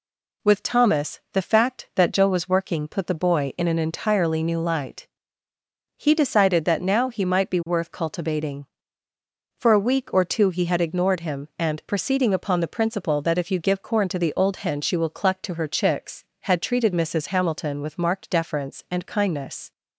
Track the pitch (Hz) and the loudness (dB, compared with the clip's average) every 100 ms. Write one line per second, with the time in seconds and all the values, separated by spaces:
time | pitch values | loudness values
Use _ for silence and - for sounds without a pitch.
0 | _ _ _ _ 208 202 - 240 240 151 | _ _ _ _ 2 2 2 2 4 2
1 | 151 - _ 190 - 220 247 - - - | -2 -10 _ -4 2 2 2 -4 -6 2
2 | 170 190 196 185 - 185 - 160 151 - | 2 4 2 2 0 0 0 -4 -2 -6
3 | - 165 180 165 139 - 170 165 160 - | -4 0 2 2 0 -2 0 0 -2 -2
4 | 214 208 165 160 165 165 165 160 135 - | 0 2 2 0 0 -2 -2 -2 -4 -12
5 | - _ _ _ _ _ _ _ _ _ | -20 _ _ _ _ _ _ _ _ _
6 | 294 311 285 214 196 170 160 165 180 208 | 2 2 2 4 4 2 0 -2 0 0
7 | 262 226 185 185 190 180 165 175 170 - | -2 -2 0 0 0 -2 0 -2 -4 -6
8 | 160 - 156 156 147 139 143 _ _ _ | -6 -4 -4 -2 -4 -8 -14 _ _ _
9 | _ _ _ _ _ _ 233 214 208 269 | _ _ _ _ _ _ 4 4 4 -2
10 | - 190 180 - 196 170 170 175 165 180 | 0 0 0 2 2 2 -2 0 0 0
11 | 185 180 165 139 143 - 165 151 - 196 | 0 0 -4 -6 -8 -4 -2 -2 -4 -4
12 | - 269 233 190 - 175 170 - 226 202 | 0 2 2 2 0 0 0 -2 -2 -2
13 | 170 147 151 175 170 185 - 196 - 226 | -2 0 0 -2 0 -2 0 -2 0 -2
14 | 190 180 170 - 190 190 190 147 - 170 | 0 0 -2 0 0 0 -4 -4 -2 -2
15 | 160 - 190 190 - 165 156 - 190 147 | -2 0 -2 -2 -8 -6 -4 0 0 0
16 | - - _ _ - 180 - 247 233 170 | -6 -20 _ _ -2 0 2 0 2 0
17 | 165 165 - 190 180 156 151 143 151 - | 0 -2 -2 -2 0 -2 -4 -4 -6 -2
18 | 170 190 - 170 165 147 139 - _ 180 | -2 -2 -2 -2 0 -4 -6 -10 _ -6
19 | - 214 202 147 139 - - _ _ | -4 -2 0 -2 -6 -12 -16 _ _